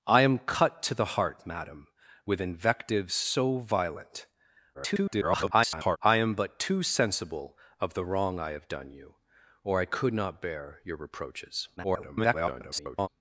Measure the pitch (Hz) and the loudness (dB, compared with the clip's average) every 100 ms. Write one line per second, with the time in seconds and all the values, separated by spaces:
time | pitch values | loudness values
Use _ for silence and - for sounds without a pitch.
0 | - 120 135 127 - - 165 - - 120 | 6 8 8 4 0 2 2 2 -4 0
1 | 107 - 87 - - 85 71 76 73 _ | 0 2 0 -2 -10 -8 -10 -14 -20 _
2 | - - - 95 92 85 110 120 - 107 | -20 -14 -2 -2 -2 2 2 2 0 -2
3 | 90 - - 143 131 127 113 101 87 - | 0 -2 0 0 0 -2 -2 0 0 -4
4 | - - - _ _ _ _ - - 202 | -14 -18 -18 _ _ _ _ -8 -4 -2
5 | 196 107 95 95 92 110 113 80 95 85 | 0 0 2 0 4 4 4 0 0 2
6 | 107 113 113 104 98 - - 190 175 - | 4 4 2 0 -4 -4 -2 0 2 2
7 | 113 - 82 78 69 _ - _ 92 98 | 2 0 -6 -8 -10 _ -20 _ -4 -4
8 | 90 95 98 90 78 73 _ 76 69 69 | -2 0 0 -2 -6 -8 _ -10 -10 -18
9 | 67 _ _ _ _ _ 101 92 - - | -20 _ _ _ _ _ -2 0 0 0
10 | 131 110 98 78 87 76 71 71 92 78 | 0 0 -4 -4 -8 -8 -10 -14 -12 -10
11 | 73 - 67 - - - - - 92 92 | -10 -10 -10 -10 -10 -10 -10 -6 -2 -2
12 | 76 71 113 - 87 62 - - - 64 | -2 0 2 2 -2 -4 -8 -8 -6 -4
13 | 98 _ | -4 _